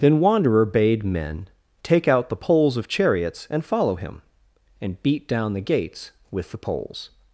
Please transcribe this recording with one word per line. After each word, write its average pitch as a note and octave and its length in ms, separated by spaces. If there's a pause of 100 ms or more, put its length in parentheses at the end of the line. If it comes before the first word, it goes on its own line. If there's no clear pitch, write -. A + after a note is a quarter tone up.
Then D3+ 180
Wanderer D#3+ 460
bade A2 380
men E2 440 (360)
take E3+ 240
out B2+ 220
the A2+ 60
poles D3+ 400
of A#2 120
chariots F#2+ 640
and D#3 120
follow D3+ 340
him E2 260 (580)
and F#2 220
beat C#3+ 260
down A2+ 240
the G2 80
gates G2+ 520 (200)
with F#2+ 200
the - 60
poles. - 520 (240)